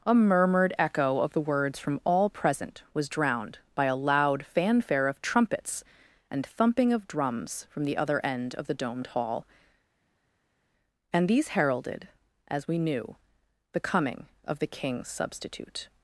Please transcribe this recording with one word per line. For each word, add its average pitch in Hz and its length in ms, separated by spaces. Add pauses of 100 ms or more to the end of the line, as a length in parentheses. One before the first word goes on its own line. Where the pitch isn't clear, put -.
A 233 120
murmured 185 640
echo 139 400
of 151 140
the 165 80
words 139 360
from 143 260
all 190 280
present - 500 (100)
was 147 180
drowned 127 520 (160)
by 143 80
a 131 140
loud 143 480
fanfare 170 640
of 139 120
trumpets - 640 (480)
and 135 160
thumping 240 460
of 208 160
drums 123 600
from - 140
the 143 140
other 147 280
end 123 300
of - 120
the 151 80
domed 127 320
hall, 117 380 (1700)
and 175 160
these 254 200
heralded, 139 600 (400)
as 143 180
we 170 120
knew, 156 360 (580)
the 175 80
coming - 460 (180)
of 151 140
the 156 80
King's - 400
substitute. - 840 (140)